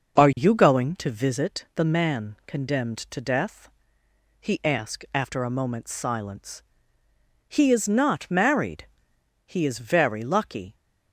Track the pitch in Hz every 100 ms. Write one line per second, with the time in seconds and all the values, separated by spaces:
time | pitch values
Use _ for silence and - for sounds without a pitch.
0 | _ - 143 131 165 226 170 131 127 180
1 | 151 107 135 123 160 - - - 160 165
2 | 165 131 104 104 - 147 131 139 117 110
3 | - - 123 127 190 - - _ _ _
4 | _ _ _ _ - 202 156 127 107 -
5 | - 139 131 135 123 127 127 117 - -
6 | 127 117 101 98 - - _ _ _ _
7 | _ _ _ _ _ - 277 240 202 220
8 | 285 165 - 180 233 285 107 76 - _
9 | _ _ _ _ _ 190 147 120 113 175
10 | 135 107 120 196 - 110 92 _ _ _
11 | _